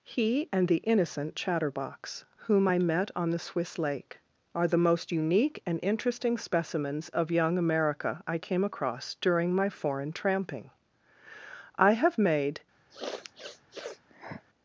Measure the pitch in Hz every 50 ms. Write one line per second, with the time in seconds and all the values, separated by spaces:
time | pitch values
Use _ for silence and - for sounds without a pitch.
0 | _ - - - 220 220 240 285 302 - - 190 185 170 175 165 - 220 226 214
1 | 170 - - 147 143 156 - - - 190 175 165 160 143 139 135 139 127 135 -
2 | - - - - - _ _ _ - - 208 196 196 190 175 180 180 170 160 170
3 | 151 - - 185 170 165 170 170 - - - 175 170 - - - 160 147 143 131
4 | - _ - - _ _ _ _ _ _ _ 170 175 165 175 170 170 170 170 165
5 | - - 175 160 156 160 170 202 262 302 - - _ 175 170 - - 190 214 220
6 | - 247 240 - - 233 240 226 - - - 170 160 - - 156 143 139 143 151
7 | 160 - - 175 165 156 170 165 165 160 175 180 175 165 160 160 160 151 147 _
8 | - 123 120 165 - - 165 165 - - 190 180 196 202 - - 151 127 117 135
9 | - - - _ - 180 175 170 170 175 180 190 196 202 - - - 147 139 135
10 | 139 151 165 - - 196 190 190 190 - 147 117 95 - _ _ _ _ _ _
11 | _ _ _ _ - - - - - - - - - - _ - 185 202 226 220
12 | 269 349 - - 202 180 156 147 139 143 160 - _ _ _ _ _ _ - -
13 | - - - - - - _ - - - - _ _ _ - - - - - _
14 | _ _ _ - - - - - _ _ _ _